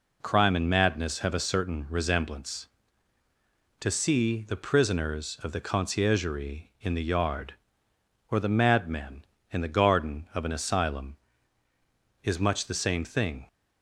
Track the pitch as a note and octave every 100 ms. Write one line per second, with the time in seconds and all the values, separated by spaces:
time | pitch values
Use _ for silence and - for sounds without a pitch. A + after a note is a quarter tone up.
0 | _ _ - G#2 G2+ F2 E2+ F#2 F#2+ D2+
1 | D#2+ - F#2 E2+ - F#2+ F2+ D#2 D2 E2+
2 | E2 F2 D#2 C#2+ C2+ - - _ _ _
3 | _ _ _ _ _ _ _ _ G#2 -
4 | - C#3 A2+ A2+ G#2+ G2 - C#3+ A2 F2
5 | D#2 D#2 D2+ - E2+ - - G2+ F#2 -
6 | G#2 G#2+ F2 D2 C#2+ D2 - _ F#2+ E2+
7 | D#2+ F2 E2 C2+ C2+ - _ _ _ _
8 | _ _ _ A2 G2+ G#2+ A#2+ A#2 E2+ D#2
9 | C2+ C#2 - _ _ F#2 E2 D#2+ G2+ F#2
10 | D#2 D2 E2 F2+ E2 D#2 - G2 D#2+ C#2
11 | C2+ C#2 _ _ _ _ _ _ _ _
12 | _ _ - E2 G2+ F#2+ - F2 G2 F2
13 | E2 - F#2+ C#2 C2 _ _ _